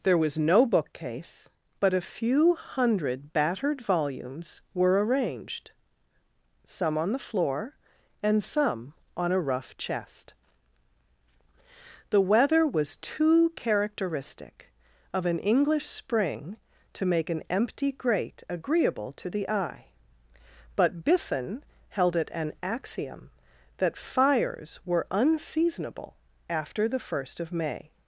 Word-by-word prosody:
There 185 -2 +5
was 155 -2 +1
no 170 - +6
bookcase, 240 - -3 0.3
but 195 -2 +4
a 185 - +2
few 280 - +3
hundred 160 - -1
battered 190 - +1
volumes 155 - -3
were 185 +2 +4
arranged 260 +4 -2 0.9
some 160 -4 -2
on 165 +6 0
the 260 - -1
floor 210 - -2 0.5
and 210 0 +4
some 150 - -1 0.2
on 175 0 0
a 185 +1 +2
rough 130 -4 -3
chest. - - -7 1.8
The 205 - +6
weather 270 +12 +5
was 155 - -1
too 325 +2 +4
characteristic 205 - -3 0.4
of 190 -1 -1
an 170 -1 +2
English 285 - +3
spring 205 - -2 0.4
to 195 - -4
make 170 -3 +1
an 165 -2 -2
empty 235 +9 0
grate 245 -6 -1
agreeable 175 - 0
to 180 - -8
the 205 +2 -3
eye, 200 -5 -2 0.9
but 170 - +2
Biffen 260 - 0 0.3
held 180 -4 +2
it 165 -2 0
an 160 -2 -3
axiom 225 +8 -6 0.5
that - - +1
fires 260 - +1
were 175 -2 0
unseasonable 315 - 0 0.3
after 170 +7 -1
the 260 +3 -1
first 140 - -6
of 165 0 -6
May. 160 -6 -4
190 Hz, 120 wpm, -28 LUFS, 160-255 Hz, 1.8 s, no